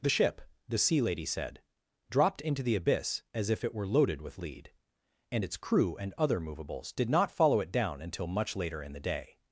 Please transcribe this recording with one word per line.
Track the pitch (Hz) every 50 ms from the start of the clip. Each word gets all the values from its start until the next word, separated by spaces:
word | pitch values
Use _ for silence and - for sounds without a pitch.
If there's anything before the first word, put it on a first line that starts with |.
The | -
ship, | 143 - - 196 - - - - - _ _ _
the | - 113
Sea | 107 - - 165 147
Lady | 120 101 87 80 80
said, | - - 82 73 64 - - _ _ _ _ _ _ _ _ _ _
dropped | - 131 156 185 - -
into | - 160 147 127 127
the | 123 110
abyss | 95 85 143 127 76 - - - - _ _ -
as | 117 104 101
if | 110 - -
it | 113 -
were | 110 101
loaded | 95 107 147 147 98 78 69
with | 76 71 -
lead, | 58 64 78 67 - - - _ _ _ _ _ _ _ _ _ _ _ _
and | 127 113
its | 101 - -
crew | - - - 233 180 113 87 80
and | - 98 98 -
other | - 156 147 120 90
movables | 80 78 76 73 78 76 76 65 - -
did | - - 123 113
not | 135 170 196 -
follow | - - 165 151 127 107
it | 95 90
down | 90 123 110 90 73 69
until | 78 85 - - 92
much | 85 92 104 107 - -
later | 98 90 82 78 78 71
in | 71 71
the | 73
day. | 71 87 82 71 65 - _ _ _ _